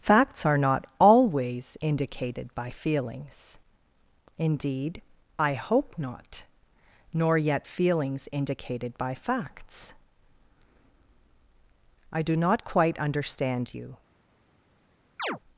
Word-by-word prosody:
"Facts 215 - +5
are 150 -1 +5
not 135 -1 +2
always 145 - +6
indicated 135 -5 -4
by 120 +1 -7
feelings." 140 -2 -4 0.8
"Indeed, 145 -1 -2 0.4
I 150 -3 +2
hope 240 - 0
not; 125 -6 -9 0.7
nor 165 0 +3
yet 150 -3 0
feelings 150 -7 0
indicated 130 -4 -5
by 130 +1 -3
facts." 250 - -5 2.2
"I 160 - -1
do 160 0 0
not 185 +8 +3
quite 165 -3 +2
understand 140 -4 -2
you." - - -13
145 Hz, 90 wpm, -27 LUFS, 130-165 Hz, 2.2 s, always